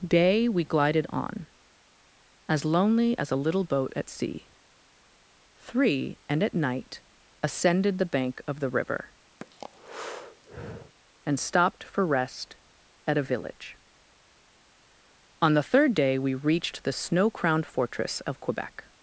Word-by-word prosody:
day 185 Hz, +8 st, +5 dB
we 180 Hz, -7 st, +1 dB
glided 155 Hz, 0 st, +2 dB
on, -, -, -6 dB, 1.0 s
as 155 Hz, -1 st, +1 dB
lonely 220 Hz, +9 st, +3 dB
as 145 Hz, -, -4 dB
a -, -, +2 dB
little 160 Hz, +8 st, +1 dB
boat 135 Hz, -6 st, -1 dB
at -, -, -5 dB
sea -, -, -7 dB, 1.2 s
three 240 Hz, -, 0 dB
and 145 Hz, +4 st, 0 dB
at 210 Hz, -, 0 dB
night 130 Hz, -7 st, -3 dB, 0.4 s
ascended 180 Hz, +7 st, +2 dB
the 190 Hz, -, +2 dB
bank 130 Hz, -6 st, -2 dB
of 145 Hz, 0 st, -6 dB
the 135 Hz, -, -1 dB
river, -, -, -3 dB, 2.1 s
and 140 Hz, -3 st, 0 dB
stopped 175 Hz, +6 st, +2 dB
for 195 Hz, -, -1 dB
rest 130 Hz, -7 st, -2 dB, 0.5 s
at 150 Hz, 0 st, +2 dB
a -, -, +1 dB
village -, -, -7 dB, 1.7 s
On 160 Hz, -2 st, +6 dB
the 150 Hz, -1 st, +4 dB
third 265 Hz, -, +5 dB
day 135 Hz, -7 st, +3 dB
we 135 Hz, 0 st, -1 dB
reached 150 Hz, +5 st, -1 dB
the 135 Hz, -, 0 dB
snow 185 Hz, +10 st, +2 dB
crowned 160 Hz, -6 st, 0 dB
fortress 120 Hz, -2 st, -3 dB
of -, -, -7 dB
Quebec. -, -, -6 dB
155 Hz, 130 wpm, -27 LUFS, 140-185 Hz, 2.1 s, On